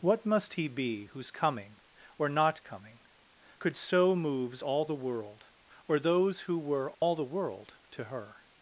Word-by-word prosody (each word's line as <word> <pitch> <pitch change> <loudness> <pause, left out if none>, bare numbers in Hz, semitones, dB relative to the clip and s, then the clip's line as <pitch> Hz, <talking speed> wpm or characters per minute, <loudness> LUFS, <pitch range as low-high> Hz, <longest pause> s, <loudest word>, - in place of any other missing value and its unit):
What 210 +5 +3
must 215 -1 +2
he 165 -4 -1
be 120 -6 -4
whose 130 -3 -8
coming 110 -10 -2 0.4
or 150 - +1
not 155 +2 +3
coming 110 +4 -16 0.6
could - - -1
so 180 +1 +5
moves 130 -7 -2
all 145 +3 +1
the 155 - -3
world, 115 -6 -7 0.4
or 155 -2 +4
those 180 +5 +3
who 170 -2 -2
were 145 -3 -2
all 170 +1 +1
the 155 - -2
world 185 +9 -5 0.2
to - - -9
her? - - -12
150 Hz, 165 wpm, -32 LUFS, 125-170 Hz, 0.6 s, so